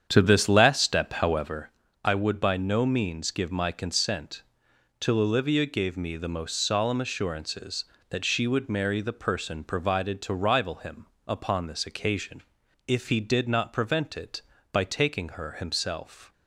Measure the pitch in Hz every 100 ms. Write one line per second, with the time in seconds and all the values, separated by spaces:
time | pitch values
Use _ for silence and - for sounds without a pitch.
0 | _ 107 95 101 - 101 123 143 - 82
1 | - - 87 80 76 78 - _ _ _
2 | - 98 104 98 101 92 95 104 127 127
3 | 98 80 80 - 85 90 87 - 90 -
4 | - 92 71 - _ _ _ _ _ _
5 | - 113 107 117 135 147 143 110 95 87
6 | 87 82 85 85 80 - - 104 113 123
7 | 127 - 95 80 80 - - - - _
8 | _ 95 - - 120 135 139 101 98 104
9 | 107 - - 90 - 80 73 92 92 92
10 | 95 98 - 92 101 127 92 - 85 76
11 | - _ - 107 - 95 85 78 - -
12 | 107 101 - - _ _ _ _ - 123
13 | - 117 107 123 120 117 107 - 110 160
14 | 151 - 85 - _ _ _ 101 95 -
15 | 147 123 82 80 78 - 87 - 95 80
16 | - - - _